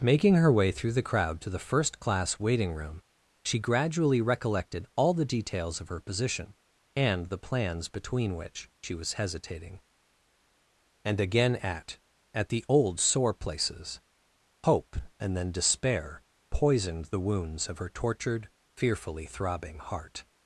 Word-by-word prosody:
Making 150 +11 +7
her 165 -4 +8
way 100 -6 +5
through 115 +5 -3
the 130 0 +2
crowd 80 -6 0
to - - -7
the - - -4
first - - +1
class 95 -2 0
waiting 110 -4 +1
room, 80 +3 -10 0.4
she 120 - +1
gradually 140 +4 +3
recollected 115 -5 -1
all 175 - +5
the 160 -6 0
details 90 -8 -3
of - - -13
her 90 - -6
position, 110 +9 -3 0.4
and 100 -11 +2
the 95 +1 -6
plans 90 -6 -3
between 105 -1 -3
which 80 - -10
she 90 - -6
was 80 -1 -3
hesitating. 90 -1 -7 1.3
And 105 0 +1
again 120 +6 +4
at 90 -6 -6 0.3
at - - -2
the 115 -1 -2
old 130 -11 +4
sore 125 -5 +5
places, - - -4 0.6
hope - - +3 0.2
and 95 -3 -3
then 90 0 -3
despair - - +2 0.3
poisoned 95 - +2
the 95 +7 -4
wounds 90 -6 -2
of - - -8
her 90 - -7
tortured, 115 0 -3 0.3
fearfully 85 -10 -2
throbbing 85 -4 -5
heart. - - -9
100 Hz, 145 wpm, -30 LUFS, 90-120 Hz, 1.3 s, her